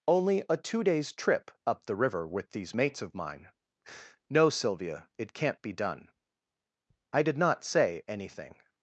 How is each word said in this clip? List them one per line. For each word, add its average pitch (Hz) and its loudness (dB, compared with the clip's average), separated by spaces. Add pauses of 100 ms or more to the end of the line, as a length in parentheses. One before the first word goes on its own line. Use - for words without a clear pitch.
"Only 185 4
a 160 2
two 226 -2
days' 160 2
trip - 0 (160)
up 117 -2
the 107 -2
river 95 0
with 90 -6
these 98 -10
mates 139 0
of 95 -10
mine. 73 -10 (800)
No, 156 6
Sylvia, 87 -4
it 110 -8
can't - -2
be 104 -8
done." 85 -6 (1000)
"I 151 2
did 151 0
not 165 2
say 90 2
anything." 98 -10 (220)